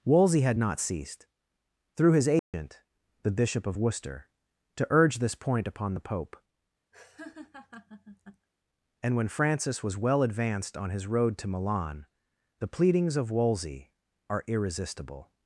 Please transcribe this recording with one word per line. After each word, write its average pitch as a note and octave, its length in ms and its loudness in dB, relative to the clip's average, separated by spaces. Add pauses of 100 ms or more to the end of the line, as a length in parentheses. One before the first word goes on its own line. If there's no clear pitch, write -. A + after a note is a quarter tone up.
Wolsey E3 380 6
had B2+ 160 2
not A2 240 0
ceased, - 460 -6 (720)
through E3 180 6
his C#3+ 140 4
agent, A2+ 540 -2 (400)
the G#2+ 100 0
Bishop A2+ 340 0
of F#2+ 120 -4
Worcester, G2+ 520 -4 (480)
to C3+ 140 0
urge D3+ 280 4
this A2+ 160 -2
point A#2 320 -2
upon G2+ 280 -4
the F#2 80 -4
Pope, - 360 -8 (2750)
and B2 140 0
when A2 120 0
Francis D3 540 -2
was G2+ 160 -4
well B2+ 240 2
advanced A2 560 -2
on F#2 140 -4
his G2 160 -6
road A#2 300 0
to G2+ 100 -8
Milan F#2 580 -4 (540)
the G#2+ 80 -6
pleadings F3 480 2
of A#2+ 160 -2
Wolsey F2 600 -2 (380)
are G#2 160 -2
irresistible. F2+ 880 -4 (140)